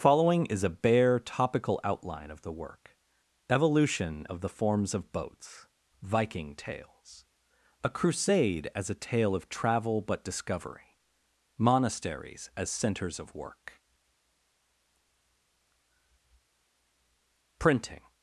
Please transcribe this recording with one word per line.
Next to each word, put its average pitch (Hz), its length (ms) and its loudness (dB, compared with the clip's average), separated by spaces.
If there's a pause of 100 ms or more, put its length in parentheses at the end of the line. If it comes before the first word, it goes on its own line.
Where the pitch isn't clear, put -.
Following 165 460 6
is 98 160 0
a 98 80 2
bare 123 480 4
topical 120 640 -2
outline 80 480 -6
of 78 100 -14
the 85 100 -8
work: - 460 -12 (540)
Evolution 139 760 2
of 90 100 -8
the 95 100 -6
forms 104 460 0
of 98 160 -6
boats. - 560 -10 (340)
Viking 95 540 -2
tales. - 720 -14 (580)
A 131 60 -2
crusade 117 880 2
as 101 120 -4
a 101 60 -4
tale 110 400 0
of - 140 -4
travel 113 520 0
but 101 220 -4
discovery. - 760 -8 (580)
Monasteries 117 1000 0
as 92 160 -6
centers 95 480 -4
of 71 160 -14
work. - 460 -14 (3750)
Printing. - 440 2 (200)